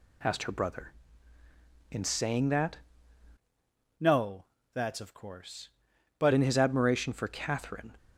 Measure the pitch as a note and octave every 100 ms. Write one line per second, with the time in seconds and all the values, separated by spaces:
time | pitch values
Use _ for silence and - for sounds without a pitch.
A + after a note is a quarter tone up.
0 | _ _ - - - G2+ F#2 - - -
1 | - - - - - - - - _ A2+
2 | F#2+ - A2+ A#2+ C#3 C#3+ D#3+ - - -
3 | - - - - _ _ _ _ _ _
4 | D#3+ C#3 G#2 F#2+ _ _ _ B2+ A2+ -
5 | G#2 - G#2 F2+ - - - _ _ _
6 | _ _ D3 C3+ C3+ B2+ C3+ C3 B2 B2
7 | - - A2 - - C#3+ - - - -
8 | _